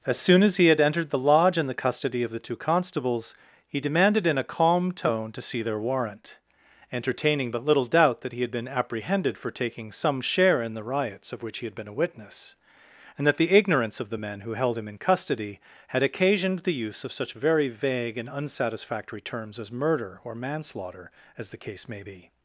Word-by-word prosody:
As 125 Hz, -1 st, +4 dB
soon 180 Hz, +7 st, +9 dB
as 205 Hz, -2 st, +5 dB
he 175 Hz, -2 st, +7 dB
had 155 Hz, -2 st, +7 dB
entered 150 Hz, +1 st, +2 dB
the 140 Hz, -, 0 dB
lodge 155 Hz, +6 st, +5 dB
in 160 Hz, -, +1 dB
the 130 Hz, -, -4 dB
custody 125 Hz, 0 st, -2 dB
of 115 Hz, -1 st, -3 dB
the 115 Hz, -, -6 dB
two 120 Hz, -, -8 dB
constables, 155 Hz, -8 st, -1 dB, 0.3 s
he 140 Hz, -, -4 dB
demanded 180 Hz, +7 st, +3 dB
in 155 Hz, -5 st, +3 dB
a 130 Hz, -, +1 dB
calm 175 Hz, +2 st, +2 dB
tone 110 Hz, -10 st, -2 dB
to 125 Hz, -, -9 dB
see 120 Hz, -2 st, -2 dB
their 110 Hz, -2 st, -3 dB
warrant, 115 Hz, -3 st, -4 dB, 0.5 s
entertaining 130 Hz, +1 st, -1 dB
but 120 Hz, +2 st, -5 dB
little 150 Hz, -3 st, +4 dB
doubt 150 Hz, 0 st, +4 dB
that 130 Hz, -, -7 dB
he 120 Hz, -, -10 dB
had 125 Hz, -1 st, -2 dB
been 120 Hz, 0 st, -5 dB
apprehended 130 Hz, -, -2 dB
for -, -, -7 dB
taking 115 Hz, -3 st, -6 dB
some 145 Hz, -5 st, -1 dB
share 185 Hz, -1 st, +4 dB
in 115 Hz, -1 st, -6 dB
the 110 Hz, -1 st, -9 dB
riots 125 Hz, -5 st, -4 dB
of -, -, -12 dB
which 110 Hz, -2 st, -6 dB
he 120 Hz, -, -7 dB
had 105 Hz, -3 st, -10 dB
been 110 Hz, -1 st, -10 dB
a -, -, -13 dB
witness, 110 Hz, -, -5 dB, 0.6 s
and 145 Hz, +1 st, 0 dB
that 145 Hz, -, +5 dB
the 165 Hz, +4 st, +2 dB
ignorance 165 Hz, -, +4 dB
of -, -, -6 dB
the 115 Hz, +1 st, -6 dB
men 105 Hz, -2 st, -9 dB
who 115 Hz, +1 st, -7 dB
held 120 Hz, 0 st, -1 dB
him 110 Hz, -, -8 dB
in 105 Hz, -1 st, -13 dB
custody 110 Hz, -, 0 dB, 0.3 s
had 130 Hz, +1 st, +1 dB
occasioned 185 Hz, +4 st, +2 dB
the 180 Hz, 0 st, -1 dB
use 110 Hz, -, -6 dB
of -, -, -7 dB
such -, -, -5 dB
very 155 Hz, -1 st, +2 dB
vague 120 Hz, 0 st, -3 dB
and 120 Hz, 0 st, -7 dB
unsatisfactory 115 Hz, -6 st, -4 dB
terms 110 Hz, 0 st, -9 dB
as 115 Hz, -1 st, -10 dB
'murder 125 Hz, -, -2 dB
or 115 Hz, -2 st, -11 dB
manslaughter, 115 Hz, -, -7 dB, 0.3 s
as -, -, -8 dB
the -, -, -14 dB
case -, -, -9 dB
may 100 Hz, -1 st, -11 dB
be.' 95 Hz, -4 st, -18 dB
125 Hz, 215 wpm, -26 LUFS, 115-155 Hz, 0.6 s, soon